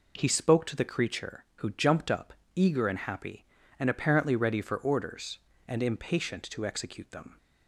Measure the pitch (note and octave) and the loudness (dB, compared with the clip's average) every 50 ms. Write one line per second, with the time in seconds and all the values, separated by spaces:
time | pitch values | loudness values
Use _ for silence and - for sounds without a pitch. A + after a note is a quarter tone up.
0 | _ _ _ - - C3+ - - - - D#3+ E3 E3 - - D3 B2+ - - - | _ _ _ -2 0 0 0 2 6 6 6 6 6 -4 -4 -4 -4 -2 2 0
1 | A#2+ A2 - - - - - - _ _ _ - - G#2+ G2 - - D3 D#3+ D#3+ | 0 0 0 -6 -8 -10 -12 -14 _ _ _ -6 -6 -6 -4 2 4 4 4 4
2 | - - A2+ - - _ - _ _ _ _ F3 F#3+ F#3+ D#3 B2+ A2+ G2+ F#2+ F#2 | 2 -2 -2 -2 -4 _ -20 _ _ _ _ 2 4 4 4 2 0 0 0 -2
3 | - - G2 - - G2 G2 - _ _ _ _ _ _ - - C3+ B2+ A#2+ - | -4 -6 -8 -6 -8 -12 -12 -12 _ _ _ _ _ _ -8 -2 -2 -2 -2 0
4 | - D#3+ D3 D3+ - D3 B2+ A2+ A#2 A2+ A2 G#2+ G2 - G#2 - - C3+ C#3+ B2+ | 2 4 4 4 4 4 2 2 2 2 2 0 -2 -2 -6 -2 0 0 0 0
5 | F2 D#2+ - - - - - - _ _ _ _ _ - B2+ A#2 B2 B2 A2+ - | 0 -4 -10 -12 -12 -14 -14 -16 _ _ _ _ _ -6 -4 -2 0 0 -2 -4
6 | - - F3 E3+ - - G#2 F2+ - - - - G#2+ G2+ - - - - - - | -4 -2 -2 -2 -2 -4 -8 -10 -10 -10 -8 -6 -6 -6 -6 -6 -10 -10 -12 -16
7 | G2+ _ - E2 D#2 - - _ _ _ _ _ _ | -16 _ -16 -16 -16 -16 -20 _ _ _ _ _ _